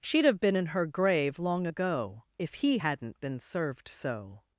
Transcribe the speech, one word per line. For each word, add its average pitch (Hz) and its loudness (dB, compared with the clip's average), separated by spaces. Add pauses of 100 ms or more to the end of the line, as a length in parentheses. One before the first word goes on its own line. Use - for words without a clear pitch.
"She'd 311 2
have 226 6
been 196 4
in 185 2
her 165 0
grave 156 2
long 175 0
ago 147 -2 (140)
if 175 -6
he 277 2
hadn't 147 -4
been 135 -4
served 156 -4
so!" 110 -8 (160)